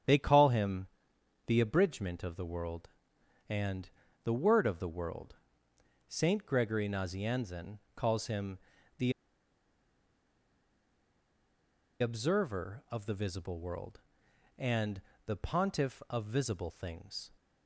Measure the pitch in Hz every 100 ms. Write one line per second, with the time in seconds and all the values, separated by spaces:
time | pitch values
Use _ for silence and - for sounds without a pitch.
0 | - 139 - 143 147 117 101 92 95 _
1 | _ _ _ _ - 117 110 160 190 -
2 | 95 87 92 85 85 85 85 85 - _
3 | _ _ _ _ _ 104 101 95 90 _
4 | _ _ - 120 185 226 123 85 90 85
5 | 85 85 - - _ _ _ _ _ _
6 | _ - 160 208 - 131 110 110 101 101
7 | 92 95 107 127 104 87 87 104 _ -
8 | 117 110 - 104 98 95 _ _ _ _
9 | 127 - _ _ _ _ _ _ _ _
10 | _ _ _ _ _ _ _ _ _ _
11 | _ _ _ _ _ _ _ _ _ _
12 | 117 117 131 202 165 95 87 110 _ 117
13 | 104 98 101 92 90 85 87 90 95 -
14 | _ _ _ _ _ - 131 113 107 98
15 | - _ - 104 - 165 196 175 135 -
16 | - 120 107 127 123 90 85 - 82 82
17 | - - - - _ _